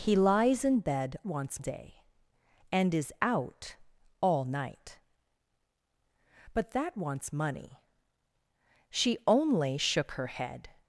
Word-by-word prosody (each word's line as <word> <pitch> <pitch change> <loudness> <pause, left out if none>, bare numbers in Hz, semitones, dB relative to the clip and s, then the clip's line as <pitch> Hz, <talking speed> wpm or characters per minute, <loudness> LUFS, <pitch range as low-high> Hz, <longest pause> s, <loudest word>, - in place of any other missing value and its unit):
"He 215 -2 +3
lies 220 +7 +5
in 265 -2 +5
bed 135 - -2
wants 145 -9 -5
day, - - -9 0.8
and 185 -2 +3
is 155 -5 -1
out - - -1 0.5
all 170 -8 +3
night." 135 0 -7 1.5
"But 225 0 -2
that 290 +8 -2
wants 145 -6 -5
money." 150 -2 -5 1.1
She 240 -3 +2
only 210 - +4
shook 155 -1 +2
her 130 -1 -5
head. 125 - -8
165 Hz, 110 wpm, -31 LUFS, 135-220 Hz, 1.5 s, lies